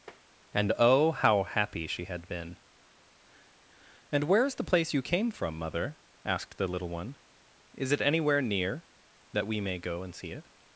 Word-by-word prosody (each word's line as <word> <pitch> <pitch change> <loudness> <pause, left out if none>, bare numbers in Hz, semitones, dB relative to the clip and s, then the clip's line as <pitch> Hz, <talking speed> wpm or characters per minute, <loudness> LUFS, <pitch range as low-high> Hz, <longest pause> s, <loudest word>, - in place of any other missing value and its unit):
And, 105 0 +2
oh, 135 +7 +6
how 105 -8 +4
happy 85 0 -1
she 85 - -4
had 90 -1 -9
been! 85 0 -8 1.5
"And 145 0 +2
where 205 - +5
is 280 - -4
the - - -4
place 165 -4 +2
you 135 - +2
came 200 - +1
from, 80 - -5
Mother?" 80 -1 -4 0.3
asked - - -3
the 95 - 0
little 90 -1 -5
one. 85 +11 -8 0.6
"Is 135 0 -4
it 145 - +3
anywhere 150 -1 +4
near, 100 - -1 0.5
that 105 - -1
we 110 -1 -1
may 95 -3 -3
go 85 0 -5
and 90 -2 -10
see - - -9
it?" - - -11
105 Hz, 175 wpm, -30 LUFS, 90-145 Hz, 1.5 s, oh